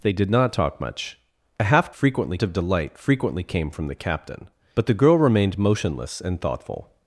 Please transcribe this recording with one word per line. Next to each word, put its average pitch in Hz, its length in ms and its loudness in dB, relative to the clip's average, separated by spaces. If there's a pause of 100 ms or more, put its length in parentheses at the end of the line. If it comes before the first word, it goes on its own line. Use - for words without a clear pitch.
They 104 120 0
did 95 160 0
not 120 240 2
talk - 280 -2
much. - 380 -10 (400)
A 107 60 0
half 147 280 2
frequently 120 500 -2
of 98 100 0
delight 87 460 -2
frequently 127 440 0
came 82 280 -2
from 76 180 -6
the 69 60 -6
captain, - 560 -8 (240)
but 117 120 0
the 120 80 2
girl 147 240 6
remained 104 400 4
motionless 101 640 -2
and 92 200 -4
thoughtful. - 500 -8 (160)